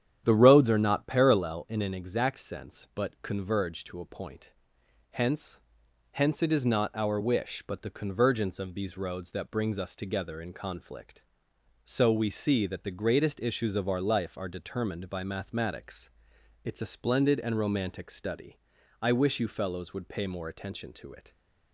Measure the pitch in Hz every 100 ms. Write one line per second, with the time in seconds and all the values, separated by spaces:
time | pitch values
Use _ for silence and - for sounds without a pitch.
0 | _ _ 117 110 127 143 120 107 107 104
1 | - 127 135 107 85 82 - 110 101 95
2 | 90 101 127 - - 80 65 - - -
3 | 101 _ - 104 95 107 87 82 - 87
4 | 87 - 85 - - _ _ _ _ _
5 | _ - 120 151 - - _ _ _ _
6 | _ - 143 147 160 156 123 110 107 104
7 | 107 104 107 117 - - - 101 101 -
8 | 104 95 127 113 98 - 95 90 95 95
9 | 92 90 87 101 85 110 110 98 90 -
10 | 98 101 85 80 85 85 95 87 - 64
11 | - - _ _ _ _ _ _ - -
12 | 120 110 107 - - 131 98 92 101 90
13 | 110 131 151 - 113 - 113 101 92 92
14 | 95 110 85 - 92 90 - 127 113 85
15 | 90 95 92 98 - 117 110 60 - -
16 | - _ _ _ _ _ 107 - 113 -
17 | 117 127 139 143 113 113 104 101 92 -
18 | - - 98 78 - - _ _ _ _
19 | 117 123 143 - 113 - 98 90 87 98
20 | 87 - 98 90 82 - 98 92 76 -
21 | 69 - - _ _ _ _